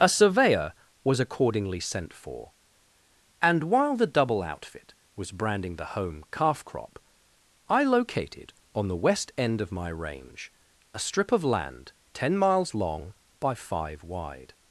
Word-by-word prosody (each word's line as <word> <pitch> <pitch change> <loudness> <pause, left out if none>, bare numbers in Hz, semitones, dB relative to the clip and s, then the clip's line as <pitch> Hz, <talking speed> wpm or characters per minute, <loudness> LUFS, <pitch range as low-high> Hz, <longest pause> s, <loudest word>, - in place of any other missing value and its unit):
A 185 - +9
surveyor 210 +6 +6 0.3
was 135 -1 +3
accordingly 110 -8 0
sent - - -5
for, - - -14 0.9
and 170 -2 +4
while 275 - +4
the 235 -2 +3
double 125 - +2
outfit 75 -5 -11 0.2
was - - -9
branding 95 -3 -4
the 80 -1 -9
home 85 -7 -6
calf 155 -1 +1
crop, - - -13 0.7
I - - +5
located 245 -3 0 0.2
on 105 -2 -2
the 90 - -3
west 195 - +1
end 115 -4 0
of 105 - -6
my 85 -2 -6
range 75 -6 -10 0.4
a - - -9
strip 200 +4 -1
of 240 -8 +4
land 70 - -2 0.2
ten 180 - 0
miles 190 -3 +3
long 90 -3 -4 0.3
by 135 -3 0
five 80 -8 -7
wide. 80 -7 -11
110 Hz, 145 wpm, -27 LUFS, -, 0.9 s, A